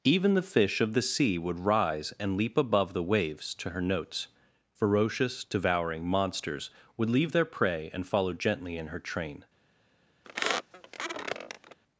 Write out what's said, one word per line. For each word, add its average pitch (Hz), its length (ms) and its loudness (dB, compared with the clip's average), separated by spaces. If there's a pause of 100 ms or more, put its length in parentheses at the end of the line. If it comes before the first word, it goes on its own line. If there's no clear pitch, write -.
Even 185 300 6
the 185 160 2
fish 104 320 4
of 110 120 0
the 123 80 4
sea 107 360 0
would 85 220 -4
rise 87 540 0
and 98 220 -2
leap 110 220 0
above 104 360 2
the 90 100 0
waves 85 500 -2
to - 160 -8
her 87 120 -4
notes; 90 480 -2 (420)
ferocious, 110 720 2
devouring 85 640 0
monsters 92 640 -2 (260)
would 113 140 0
leave 143 220 2
their 165 140 2
prey 85 460 -2
and 92 140 -6
follow 95 260 0
gently 87 440 -2
in 80 120 -8
her 85 120 -8
train. 76 440 -8 (2500)